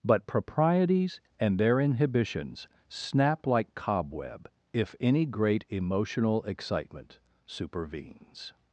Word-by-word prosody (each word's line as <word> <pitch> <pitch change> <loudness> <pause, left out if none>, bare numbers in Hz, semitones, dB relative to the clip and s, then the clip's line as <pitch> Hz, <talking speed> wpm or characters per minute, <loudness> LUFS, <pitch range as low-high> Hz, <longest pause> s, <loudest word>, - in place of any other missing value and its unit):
But - - +3
proprieties 180 +3 +2 0.2
and 105 -4 +2
their 115 +4 +5
inhibitions 120 - 0 0.2
snap 145 +3 +1
like 120 -5 +1
cobweb 70 - -5 0.2
if 115 -2 -2
any 135 +6 +4
great 110 -5 0
emotional 105 +3 0
excitement 100 -3 -7 0.3
supervenes. 80 -3 -10
115 Hz, 95 wpm, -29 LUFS, 105-145 Hz, 0.3 s, their